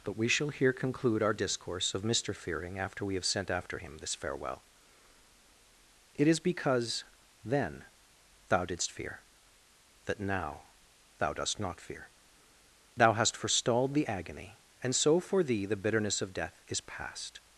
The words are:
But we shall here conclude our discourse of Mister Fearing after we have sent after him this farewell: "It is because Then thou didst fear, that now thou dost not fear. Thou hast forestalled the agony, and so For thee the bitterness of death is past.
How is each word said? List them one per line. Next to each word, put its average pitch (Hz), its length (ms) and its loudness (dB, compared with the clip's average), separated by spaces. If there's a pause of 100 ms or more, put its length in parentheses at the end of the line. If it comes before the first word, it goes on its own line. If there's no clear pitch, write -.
But 98 140 -6
we 113 100 2
shall 147 220 2
here 131 240 4
conclude 123 480 0
our 107 120 4
discourse 95 600 -2
of 98 100 -2
Mister 110 300 0
Fearing 87 460 -4
after 95 260 -4
we 98 100 0
have 90 100 -2
sent 98 260 0
after 90 260 -4
him 78 200 -12
this - 180 -6
farewell: 71 480 -6 (1500)
"It 147 120 4
is 160 120 4
because 127 640 0 (400)
Then 107 420 -2 (640)
thou 90 160 4
didst 90 260 -4
fear, - 320 -10 (840)
that - 140 -4
now 95 500 -4 (500)
thou 76 140 0
dost - 260 -2
not 90 220 -4
fear. - 280 -14 (880)
Thou 113 160 8
hast 107 240 2
forestalled 127 560 2
the 147 140 0
agony, 87 520 -8 (240)
and 127 140 -2
so 156 240 6
For 185 240 2
thee 113 220 2
the 101 120 0
bitterness 104 440 2
of 95 120 -6
death 85 360 -6
is 95 100 -4
past. - 640 -10 (160)